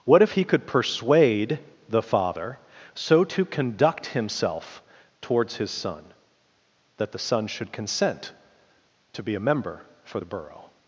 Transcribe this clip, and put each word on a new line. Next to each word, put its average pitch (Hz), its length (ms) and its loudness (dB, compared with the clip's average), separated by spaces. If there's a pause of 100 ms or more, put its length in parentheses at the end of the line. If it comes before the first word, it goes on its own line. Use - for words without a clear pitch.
What 156 180 8
if 214 120 4
he 185 100 2
could 160 220 2
persuade 123 920 2 (300)
the 110 120 2
father 95 580 -2 (340)
so 160 300 4
to 185 220 -2
conduct 131 640 0
himself 104 720 -4 (400)
towards 117 360 0
his 104 140 -4
son, 80 340 -8 (920)
that 107 140 -4
the - 80 -12
son 110 280 -2
should 101 240 -10
consent - 600 -4 (840)
to - 100 -12
be 104 120 -2
a 98 40 -4
member 107 460 -2 (180)
for - 180 -8
the 90 60 -6
borough? 87 460 -14 (160)